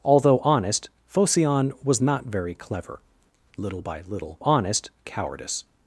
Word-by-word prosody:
Although 140 -2 +7
honest, 125 -9 +2 0.2
Phocion 150 -8 +3
was 140 -3 +2
not 135 0 +1
very 95 -7 -5
clever, - - -10 0.6
little 95 -1 -7
by 85 -2 -9
little 100 0 -9
honest - - +2
cowardice. - - -6
130 Hz, 125 wpm, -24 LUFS, 95-145 Hz, 0.6 s, Although